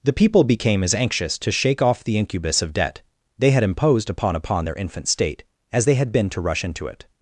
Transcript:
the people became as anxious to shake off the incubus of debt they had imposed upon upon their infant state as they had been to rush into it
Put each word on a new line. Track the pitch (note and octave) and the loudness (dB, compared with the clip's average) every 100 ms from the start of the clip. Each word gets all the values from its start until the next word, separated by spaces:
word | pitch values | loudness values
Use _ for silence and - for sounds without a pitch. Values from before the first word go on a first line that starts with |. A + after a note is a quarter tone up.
the | C3+ | -2
people | - A3 G#3 | 2 4 6
became | B2 A#2 A#2 G2+ | 4 2 2 2
as | F#2 | 0
anxious | G#2+ B2 - E2 - | 0 -2 -2 -6 -4
to | - | -4
shake | - C3 C#3 | 0 0 2
off | B2 B2 | 2 0
the | - G#2+ | -2 -2
incubus | G#2 F#2 D#2+ - | -2 -4 -2 -2
of | E2 | -2
debt | D2+ D#2 - _ _ _ - | -2 -4 -6 _ _ _ 0
they | C3 | 2
had | C3+ | 4
imposed | G#2 F2+ D#3 A#2 G#2+ | 2 2 2 2 0
upon | F#2 G#2 | -2 -2
upon | E2+ - F2+ | -2 -2 -4
their | E2 - | -2 -6
infant | F#2+ - - | -8 -8 -6
state | - E2 - - _ _ | -2 -2 -4 -18 _ _
as | A#2+ A#2+ | 0 2
they | C3 | 2
had | C3+ | 2
been | A#2 G2 | 0 0
to | F#2 | -2
rush | E2+ D#2 | -2 -2
into | F2+ D#2+ C2 | -4 -8 -10
it | - - _ | -12 -20 _